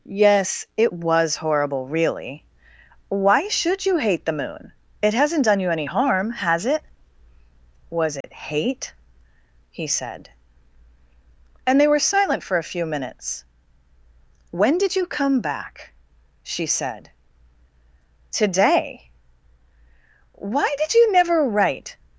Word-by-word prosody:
"Yes, 200 Hz, -1 st, +3 dB
it 225 Hz, +2 st, +3 dB
was 165 Hz, -2 st, +1 dB
horrible, 145 Hz, -4 st, -1 dB
really. 155 Hz, -1 st, -3 dB, 0.7 s
Why 200 Hz, -, +3 dB
should 390 Hz, -2 st, 0 dB
you 380 Hz, -2 st, +2 dB
hate 205 Hz, -, -1 dB
the 160 Hz, -, -1 dB
moon? 145 Hz, -, -8 dB, 0.3 s
It 210 Hz, 0 st, +2 dB
hasn't 290 Hz, +3 st, +2 dB
done 210 Hz, -2 st, +4 dB
you 185 Hz, -2 st, -1 dB
any 160 Hz, -3 st, -1 dB
harm, 225 Hz, -, 0 dB
has 170 Hz, -5 st, 0 dB
it?" 295 Hz, +5 st, 0 dB, 1.1 s
"Was 160 Hz, -3 st, -1 dB
it 135 Hz, -, -12 dB
hate?" 155 Hz, -, -4 dB, 0.8 s
he -, -, -8 dB
said. -, -, -4 dB, 1.4 s
And 260 Hz, +2 st, +4 dB
they 290 Hz, -, +6 dB
were 295 Hz, 0 st, +4 dB
silent 395 Hz, +6 st, +2 dB
for 185 Hz, -, -2 dB
a 170 Hz, -2 st, -3 dB
few 175 Hz, -2 st, -3 dB
minutes. 140 Hz, -, -6 dB, 1.1 s
"When 210 Hz, -, +2 dB
did 390 Hz, -1 st, 0 dB
you 370 Hz, -1 st, 0 dB
come 275 Hz, -6 st, 0 dB
back?" -, -, -7 dB, 0.5 s
she -, -, -4 dB
said. -, -, -3 dB, 1.2 s
"Today." 190 Hz, -, +1 dB, 1.2 s
"Why 255 Hz, +8 st, -2 dB
did 310 Hz, +5 st, -1 dB
you 465 Hz, -2 st, +6 dB
never 340 Hz, -4 st, +4 dB
write 210 Hz, -4 st, -1 dB
205 Hz, 120 wpm, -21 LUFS, -, 1.4 s, they